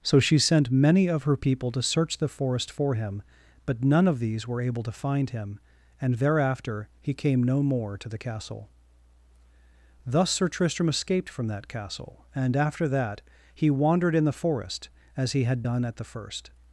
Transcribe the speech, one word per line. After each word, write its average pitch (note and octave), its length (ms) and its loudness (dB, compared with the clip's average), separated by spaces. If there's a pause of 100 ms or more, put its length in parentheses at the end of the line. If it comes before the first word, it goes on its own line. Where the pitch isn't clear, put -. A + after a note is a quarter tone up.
So - 160 6
she D3 200 4
sent C#3+ 320 4
many D#3 360 6
of D#3+ 160 -2
her C#3+ 140 2
people C3 340 -2
to B2 120 -4
search - 340 0
the D3+ 100 -2
forest B2+ 440 -4
for C#3+ 240 -2
him, G#2 260 -4 (440)
but A#2+ 180 -2
none D3+ 240 6
of D3 120 0
these A2+ 280 -4
were A#2+ 140 -4
able A#2+ 220 -4
to A#2 80 -4
find C#3 380 -2
him G2+ 300 -8 (440)
and B2+ 120 2
thereafter C3 720 0 (120)
he C#3+ 140 -6
came C3 300 2
no C3 180 2
more A#2+ 340 0
to G#2 140 -12
the A2 80 -8
castle. G#2+ 540 -10 (1300)
Thus D3+ 280 2
Sir F#3 180 0
Tristram E3+ 400 0
escaped F#3 400 -2
from - 180 -6
that G#2 200 -6
castle - 680 -12
and C3 240 0
after D3+ 300 0
that B2+ 340 -2 (320)
he D#3 160 2
wandered D#3 460 2
in D#3 100 4
the D3+ 60 2
forest C3 580 -4 (260)
as C3 180 -2
he C#3 100 2
had A#2+ 200 0
done B2 220 -2
at A#2 140 -6
the A2+ 80 -10
first. - 460 -14 (220)